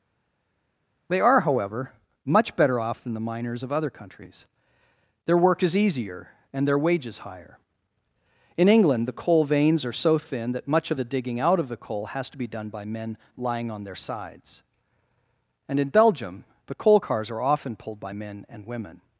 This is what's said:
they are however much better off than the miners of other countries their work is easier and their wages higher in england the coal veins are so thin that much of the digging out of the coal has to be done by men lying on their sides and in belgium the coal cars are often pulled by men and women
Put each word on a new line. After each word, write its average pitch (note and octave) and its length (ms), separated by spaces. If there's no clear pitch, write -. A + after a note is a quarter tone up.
they F#3 120
are A#3+ 200
however B2 520
much G3 300
better C3 240
off A2+ 240
than A#2+ 100
the A2 60
miners A#2 440
of B2+ 80
other D3+ 180
countries - 560
their E3+ 120
work F3 260
is F3 140
easier A#2+ 540
and C#3 140
their C#3+ 120
wages D3 400
higher F2+ 400
in F3+ 120
england D3+ 380
the B2 120
coal D#3+ 260
veins D3 400
are A#2+ 80
so D#3+ 240
thin B2 360
that B2 140
much D#3 220
of C#3+ 100
the C3 80
digging A#2+ 360
out F3 180
of C#3 100
the A#2 80
coal G#2 300
has C3+ 240
to - 60
be B2+ 100
done G#2+ 220
by G#2 160
men A2 320
lying A#2 340
on G#2 140
their F#2+ 120
sides F#2 680
and C#3 100
in C#3 100
belgium C3+ 560
the - 100
coal G#3 260
cars A2 320
are A2+ 100
often C3+ 340
pulled G#2+ 240
by G2+ 140
men G#2 360
and G#2+ 200
women G#2+ 340